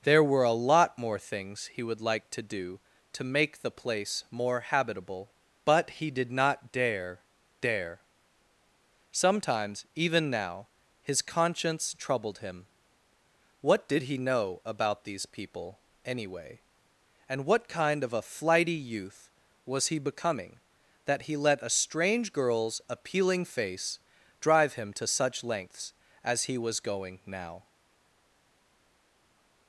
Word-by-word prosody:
There 155 Hz, +2 st, +9 dB
were 140 Hz, -3 st, +4 dB
a 120 Hz, -1 st, +5 dB
lot 145 Hz, +9 st, +6 dB
more 115 Hz, -4 st, -3 dB
things 100 Hz, 0 st, -8 dB
he 125 Hz, -, -8 dB
would 115 Hz, -1 st, -5 dB
like 110 Hz, -1 st, -1 dB
to -, -, -5 dB
do 95 Hz, -4 st, -8 dB, 0.3 s
to -, -, -6 dB
make 145 Hz, +3 st, +2 dB
the -, -, -3 dB
place 100 Hz, -2 st, -3 dB
more 120 Hz, +1 st, -1 dB
habitable, 95 Hz, -9 st, -2 dB, 0.3 s
but 155 Hz, +3 st, +5 dB
he 155 Hz, -1 st, -5 dB
did 130 Hz, -3 st, -3 dB
not 130 Hz, -1 st, +2 dB
dare 100 Hz, -9 st, -1 dB, 0.4 s
dare. 85 Hz, -1 st, -1 dB, 1.1 s
Sometimes 115 Hz, -, +1 dB
even 165 Hz, -2 st, +3 dB
now 100 Hz, -4 st, -4 dB, 0.3 s
his 140 Hz, -2 st, +2 dB
conscience 165 Hz, -1 st, 0 dB
troubled 110 Hz, -, -3 dB
him. 90 Hz, -1 st, -11 dB, 0.9 s
What -, -, +4 dB
did -, -, +1 dB
he 135 Hz, +2 st, -3 dB
know 130 Hz, -8 st, -1 dB
about 105 Hz, -2 st, -1 dB
these 100 Hz, -2 st, -7 dB
people, -, -, -12 dB, 0.2 s
anyway? 115 Hz, -7 st, -8 dB, 0.7 s
and 135 Hz, +1 st, -4 dB
what 230 Hz, +4 st, +3 dB
kind 150 Hz, -3 st, +1 dB
of 125 Hz, -, -3 dB
a 120 Hz, -, -1 dB
flighty 165 Hz, +1 st, +3 dB
youth 110 Hz, -8 st, -10 dB, 0.3 s
was 130 Hz, +1 st, +2 dB
he 160 Hz, -, -1 dB
becoming 150 Hz, +4 st, -3 dB, 0.5 s
that 140 Hz, 0 st, +1 dB
he 155 Hz, -1 st, -4 dB
let 145 Hz, 0 st, +4 dB
a 115 Hz, -, -5 dB
strange 195 Hz, -, +3 dB
girl's 115 Hz, -5 st, 0 dB
appealing 185 Hz, -1 st, 0 dB
face 95 Hz, -, -4 dB, 0.4 s
drive 155 Hz, -3 st, +6 dB
him 110 Hz, -4 st, -8 dB
to -, -, -6 dB
such -, -, +2 dB
lengths -, -, -6 dB, 0.3 s
as 120 Hz, 0 st, +2 dB
he 130 Hz, 0 st, -3 dB
was 115 Hz, -3 st, -2 dB
going 95 Hz, -2 st, -6 dB
now? 90 Hz, -4 st, -11 dB
125 Hz, 135 wpm, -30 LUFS, 105-155 Hz, 1.1 s, There